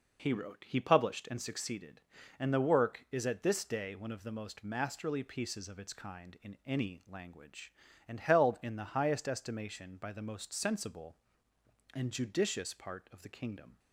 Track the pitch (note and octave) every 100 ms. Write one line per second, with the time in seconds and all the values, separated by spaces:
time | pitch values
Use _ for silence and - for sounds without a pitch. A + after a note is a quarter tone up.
0 | _ _ D3 A2 - - - C3 - D#3+
1 | G#2+ - - A#2+ - - - A2 D#2+ -
2 | _ - - - D3 C3+ C3+ D3 A#2+ -
3 | - C3 A#2+ G#2+ F3 G3 - A2 G2 G2
4 | A2+ G#2+ G#2+ A2 G#2 - G#2 A2+ C#3 -
5 | D#3+ D3 B2 - A#2+ G#2+ F#2 G2 F#2+ -
6 | G2+ F2 F2+ F2 G#2 G2 - C#3 G2+ F2
7 | - F#2+ F2 D#2+ D2 - - _ - -
8 | - A#2 - E3 C3 A#2 A#2+ A2 G#2+ C3
9 | D3 C#3+ - B2 - A2 G#2+ - F#2 F#2
10 | G#2 G#2 G#2+ G#2 - - G#3 G#3+ G#2+ E2
11 | D#2+ - _ _ _ _ _ _ _ C3+
12 | B2 A#2+ A#2 F3 G#3 - F2+ - G2 F#2
13 | _ F#2+ G#2 - A#2+ F#2+ B1+ - _